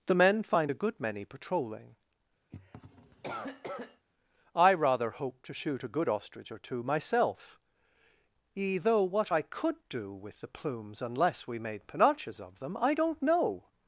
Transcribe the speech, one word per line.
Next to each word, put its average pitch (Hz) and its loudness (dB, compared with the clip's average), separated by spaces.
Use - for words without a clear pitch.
The 185 4
men 196 6
find 156 2
a 139 -2
good 214 -4
many 104 -4
patrolling. 117 -6
I 185 8
rather 127 2
hope 131 -8
to 139 -12
shoot 139 -4
a 127 -8
good 143 -2
ostrich 107 -4
or 113 -12
two 123 -6
myself 151 -2
e 190 0
though 214 4
what 190 0
I 165 4
could - -2
do 101 -6
with 98 -14
the - -12
plumes 110 -8
unless 131 0
we 120 -6
made 110 -8
panaches 196 2
of 92 -16
them, 165 -8
I 262 2
don't 320 0
know! 262 2